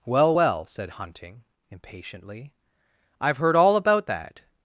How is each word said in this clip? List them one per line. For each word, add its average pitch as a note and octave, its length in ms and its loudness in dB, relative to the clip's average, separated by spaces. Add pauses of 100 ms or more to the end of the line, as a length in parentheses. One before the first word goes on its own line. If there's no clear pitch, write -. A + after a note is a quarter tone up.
"Well, D3 300 2
well," A#2+ 320 0
said F#2+ 260 -10
Hunting, F#2 520 -16 (260)
impatiently, G2+ 800 -18 (680)
"I've C#3 180 0
heard D#3+ 180 2
all G3 200 6
about G#3 320 2
that. - 340 -8 (220)